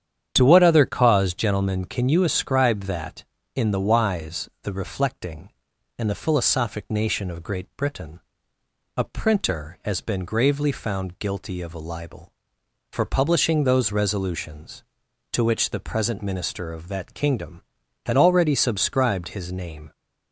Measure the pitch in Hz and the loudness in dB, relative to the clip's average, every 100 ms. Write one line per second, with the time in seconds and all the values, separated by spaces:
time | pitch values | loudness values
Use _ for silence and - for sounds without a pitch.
0 | _ _ _ - 127 180 175 156 131 - | _ _ _ 2 6 8 8 6 2 4
1 | 123 101 95 - 107 98 98 92 92 - | 4 4 2 0 0 2 0 -2 -4 -2
2 | 127 165 175 - - 131 127 104 95 85 | 2 2 2 -2 0 2 2 0 -2 -4
3 | 82 - _ _ _ - 110 98 98 117 | -6 -12 _ _ _ -2 0 0 2 2
4 | 107 87 80 82 - _ - 95 90 - | 2 -2 -6 -10 -12 _ -8 -6 -6 -2
5 | 139 _ 90 78 87 _ _ _ _ - | -2 _ -10 -10 -16 _ _ _ _ -4
6 | 110 101 - 147 - 135 117 107 - 107 | -2 -2 0 0 2 0 -2 -6 -4 -2
7 | 107 - 95 85 80 95 90 - 143 - | 0 -2 -4 -6 -6 -6 -6 -4 -4 -4
8 | 80 82 _ _ _ _ _ _ _ - | -12 -14 _ _ _ _ _ _ _ -6
9 | - - 220 208 - 82 76 - - 98 | -4 -2 0 2 0 -4 -8 -8 -6 -4
10 | - 98 87 110 135 143 147 - 110 98 | -2 -4 -2 2 2 2 -2 -2 -4 -4
11 | 92 - 101 98 - 90 85 82 80 82 | -4 -6 -4 -4 -6 -6 -6 -8 -8 -8
12 | 85 85 85 _ _ _ _ _ _ - | -10 -14 -18 _ _ _ _ _ _ -4
13 | 110 - 143 170 - 156 135 131 120 104 | 0 2 4 2 2 2 4 2 2 0
14 | 101 101 92 85 - 78 80 - _ _ | 0 0 -2 -4 -8 -14 -16 -20 _ _
15 | _ _ _ - 113 107 - 104 - 113 | _ _ _ 0 2 2 -2 -4 -4 -2
16 | 107 110 98 92 85 - 82 82 87 95 | -2 -2 -2 -2 -4 -6 -8 -8 -6 -8
17 | - - 147 120 78 85 _ _ _ _ | -8 -2 0 0 -4 -12 _ _ _ _
18 | - 120 175 180 160 139 - 104 - 135 | 0 4 6 6 2 2 0 0 -2 0
19 | 127 95 85 101 87 92 87 76 76 _ | 0 0 -4 -8 -6 -6 -6 -10 -16 _
20 | _ _ _ | _ _ _